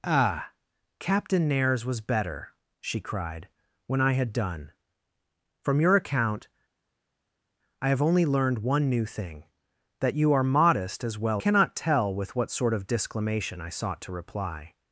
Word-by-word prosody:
"Ah! -, -, +1 dB, 0.5 s
Captain 195 Hz, -4 st, +1 dB
Nares 130 Hz, -4 st, +2 dB
was 125 Hz, -3 st, -3 dB
better," 105 Hz, -, -3 dB, 0.3 s
she -, -, -4 dB
cried, 80 Hz, -1 st, -7 dB, 0.4 s
when 135 Hz, +1 st, -1 dB
I 135 Hz, 0 st, +4 dB
had 130 Hz, -3 st, 0 dB
done. 85 Hz, -10 st, -4 dB, 0.9 s
"From 140 Hz, +1 st, +2 dB
your 180 Hz, +4 st, +7 dB
account, 115 Hz, -, 0 dB, 1.3 s
I 135 Hz, -, 0 dB
have 135 Hz, 0 st, +2 dB
only 170 Hz, +3 st, +4 dB
learned 135 Hz, -3 st, +2 dB
one 135 Hz, +5 st, +1 dB
new 120 Hz, -3 st, +1 dB
thing, 85 Hz, -8 st, -9 dB, 0.6 s
that -, -, +1 dB
you 150 Hz, 0 st, +4 dB
are 135 Hz, -2 st, +4 dB
modest 130 Hz, -, +3 dB
as 115 Hz, -3 st, -4 dB
well 110 Hz, -1 st, -1 dB
cannot 205 Hz, -, +3 dB
tell 135 Hz, -11 st, +1 dB
with 100 Hz, +2 st, -6 dB
what 120 Hz, -1 st, -1 dB
sort 120 Hz, -2 st, 0 dB
of 100 Hz, -3 st, -3 dB
disclamation 110 Hz, -4 st, -2 dB
I 80 Hz, -, -8 dB
sought -, -, -5 dB
to 95 Hz, -, -10 dB
reply. 85 Hz, -3 st, -8 dB
120 Hz, 155 wpm, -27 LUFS, 100-140 Hz, 1.3 s, your